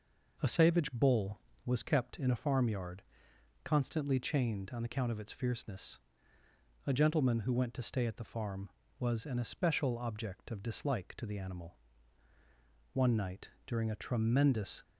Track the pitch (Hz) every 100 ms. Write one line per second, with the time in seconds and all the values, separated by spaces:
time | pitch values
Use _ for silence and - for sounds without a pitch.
0 | _ _ _ _ 135 - 165 165 - 120
1 | 135 123 98 104 _ - - 123 - 143
2 | - - 127 123 147 135 120 101 90 95
3 | _ - - _ _ _ - 147 131 160
4 | 143 131 - 139 120 104 95 120 117 -
5 | 123 107 107 - 123 120 - 95 - -
6 | _ _ _ _ _ _ _ _ - 131
7 | 151 156 131 117 107 123 123 - - 135
8 | 120 - 110 113 107 98 98 _ _ _
9 | 123 113 147 123 120 - 175 - 131 117
10 | 120 104 110 - - 104 110 - 147 113
11 | - - 104 104 92 90 85 - _ _
12 | _ _ _ _ _ _ _ _ _ 131
13 | 127 113 92 92 - _ - 117 113 107
14 | - 120 110 127 143 117 98 - -